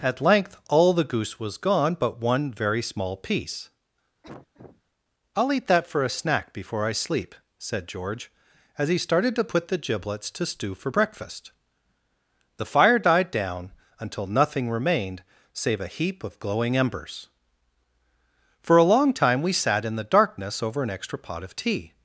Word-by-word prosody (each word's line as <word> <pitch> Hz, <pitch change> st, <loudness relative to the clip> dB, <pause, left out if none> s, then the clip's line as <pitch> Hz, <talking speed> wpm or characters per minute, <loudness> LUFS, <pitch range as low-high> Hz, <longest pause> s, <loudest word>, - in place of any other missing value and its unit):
At 130 Hz, -2 st, -2 dB
length 195 Hz, +5 st, +4 dB
all 170 Hz, +5 st, +6 dB
the 170 Hz, -2 st, +2 dB
goose 115 Hz, -6 st, -5 dB
was 105 Hz, -3 st, -7 dB
gone 180 Hz, -5 st, +2 dB
but 120 Hz, -8 st, -3 dB
one 130 Hz, +4 st, 0 dB
very 105 Hz, 0 st, -1 dB
small 95 Hz, -5 st, -5 dB
piece. 95 Hz, -, -5 dB, 1.7 s
"I'll 245 Hz, +7 st, +2 dB
eat 260 Hz, -, -3 dB
that 175 Hz, -2 st, +4 dB
for 150 Hz, -5 st, -1 dB
a 125 Hz, -, -1 dB
snack -, -, -2 dB
before 105 Hz, -1 st, -6 dB
I 110 Hz, +1 st, -1 dB
sleep," -, -, -3 dB, 0.2 s
said 90 Hz, -, -6 dB
George, 100 Hz, +5 st, -8 dB, 0.4 s
as 145 Hz, +2 st, -1 dB
he 180 Hz, -, +3 dB
started 180 Hz, +10 st, +1 dB
to 230 Hz, -, +2 dB
put 170 Hz, -3 st, -2 dB
the 185 Hz, -, -1 dB
giblets 105 Hz, -, -5 dB
to 175 Hz, +7 st, -4 dB
stew 105 Hz, -, -6 dB
for 115 Hz, +9 st, -7 dB
breakfast. 210 Hz, +7 st, -2 dB, 1.1 s
The -, -, -5 dB
fire 240 Hz, 0 st, +6 dB
died 180 Hz, -1 st, +4 dB
down 90 Hz, -3 st, -5 dB, 0.3 s
until 100 Hz, -2 st, -7 dB
nothing 135 Hz, +2 st, +1 dB
remained 115 Hz, -, -1 dB, 0.3 s
save 110 Hz, -3 st, -2 dB
a -, -, -9 dB
heap 185 Hz, +4 st, -4 dB
of -, -, -10 dB
glowing 115 Hz, +5 st, -1 dB
embers. 125 Hz, -7 st, -3 dB, 1.4 s
For 170 Hz, -, +6 dB
a 170 Hz, +4 st, +8 dB
long 270 Hz, +3 st, +5 dB
time 125 Hz, -, +3 dB
we 185 Hz, +2 st, 0 dB
sat 110 Hz, -, +2 dB
in 110 Hz, 0 st, -4 dB
the 110 Hz, -1 st, -8 dB
darkness 115 Hz, -, +3 dB
over 115 Hz, +5 st, -3 dB
an 115 Hz, -, -3 dB
extra 95 Hz, -, -8 dB
pot -, -, -10 dB
of -, -, -15 dB
tea. -, -, -3 dB
130 Hz, 170 wpm, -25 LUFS, 105-175 Hz, 1.7 s, a